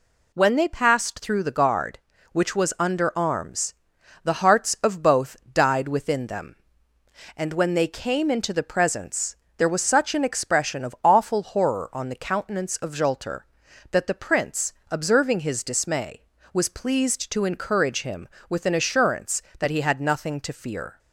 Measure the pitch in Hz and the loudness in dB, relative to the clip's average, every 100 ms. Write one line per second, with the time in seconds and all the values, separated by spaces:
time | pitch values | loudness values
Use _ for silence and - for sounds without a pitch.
0 | _ _ _ 175 196 254 339 - 247 233 | _ _ _ 2 4 4 0 2 2 2
1 | - - - 208 160 127 139 107 60 - | 0 -8 -2 0 0 2 2 2 -4 -10
2 | _ _ _ 165 175 196 185 - 175 180 | _ _ _ -2 0 2 0 0 -2 0
3 | 175 175 165 117 82 64 - _ _ _ | 0 0 -2 -2 -4 -8 -8 _ _ _
4 | _ - 165 160 185 220 - - 220 185 | _ -6 -4 2 6 6 4 -2 -2 2
5 | 156 131 135 - - 160 135 135 139 143 | 4 4 2 -12 -4 2 4 2 0 -4
6 | 147 139 120 104 78 _ _ _ _ _ | -2 -4 -4 -8 -10 _ _ _ _ _
7 | _ - - - 156 160 180 175 165 - | _ -20 -20 -6 -4 0 0 2 0 -2
8 | 247 262 311 233 - 170 151 - 175 113 | -4 0 0 0 -2 -4 -2 0 0 0
9 | 87 - - - _ - 165 180 - 262 | -8 -8 -8 -10 _ 0 0 0 2 2
10 | 254 - 269 - - 160 147 139 127 - | 2 -2 -2 -4 0 0 0 -6 -8 0
11 | 165 202 - 214 180 202 175 101 87 131 | 6 6 4 -4 -2 0 2 0 -6 -6
12 | 131 127 - 196 - 196 185 - 165 147 | -8 -8 -4 -4 -2 -6 -6 -6 -6 0
13 | 147 131 - 65 _ _ _ - - - | 0 0 -8 -10 _ _ _ -20 -2 -2
14 | - 185 - 294 113 - - _ _ 160 | 0 -6 0 0 0 -6 -8 _ _ -6
15 | 156 240 262 208 151 120 - 123 - 151 | 2 2 4 0 -2 -4 -4 -6 -2 -4
16 | 95 - _ _ _ 185 175 - 254 269 | -4 -12 _ _ _ -2 -2 -4 -2 0
17 | 262 - - 214 190 175 - 208 143 - | 0 -2 -4 -2 -2 -4 -2 0 2 0
18 | 135 90 85 - - 175 185 170 - 262 | -8 -10 -12 -20 -6 -2 0 0 2 2
19 | 214 117 - - _ - 147 151 147 135 | 2 0 -6 -8 _ -4 -2 0 0 0
20 | 147 151 156 143 - - 127 98 67 - | 0 0 -4 -8 -8 -10 -8 -8 -10 -14
21 | _ | _